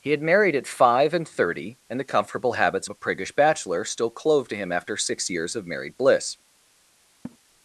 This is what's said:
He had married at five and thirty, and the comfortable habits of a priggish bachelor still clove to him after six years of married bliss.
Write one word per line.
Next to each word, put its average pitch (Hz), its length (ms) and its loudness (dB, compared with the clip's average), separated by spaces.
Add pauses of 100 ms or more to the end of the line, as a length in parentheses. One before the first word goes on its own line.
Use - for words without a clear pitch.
He - 80 -6
had 147 120 2
married 175 340 4
at 120 100 -2
five 135 480 4
and 165 140 -2
thirty, 87 500 -2 (100)
and 120 120 -6
the 135 100 -8
comfortable 107 440 0
habits 95 360 0
of - 60 -10
a - 60 -12
priggish 92 360 -6
bachelor 110 540 0
still 117 260 -4
clove 147 380 0
to 110 80 -6
him 92 160 -4
after 92 240 -4
six - 320 -4
years 85 260 -4
of 101 120 -8
married 73 300 -10
bliss. 127 380 2 (1300)